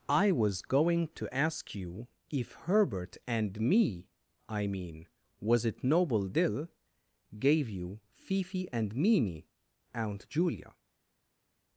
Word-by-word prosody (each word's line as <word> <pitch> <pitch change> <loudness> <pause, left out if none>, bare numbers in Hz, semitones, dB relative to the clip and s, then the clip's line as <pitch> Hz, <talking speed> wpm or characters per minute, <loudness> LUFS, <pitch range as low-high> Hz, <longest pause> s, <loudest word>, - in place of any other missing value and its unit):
"I 200 +1 +5
was 105 - +1
going 165 +4 +3
to - - -7
ask 150 +2 -1
you 95 +4 -8 0.2
if 130 -6 -3
Herbert 145 - +1
and 110 -3 -1
me 115 - +3 0.4
I 105 -2 -1
mean: 90 -5 -6 0.3
Was 115 +2 +3
it 115 -2 -2
Noble 130 - +3
Dill 160 - 0 0.7
gave 140 +2 +3
you 95 0 -7
Fifi 190 -1 -3
and 110 -2 -2
Mimi, 135 - +2 0.5
Aunt 105 -3 -4
Julia?" 170 +2 -1
120 Hz, 115 wpm, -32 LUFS, 100-165 Hz, 0.7 s, I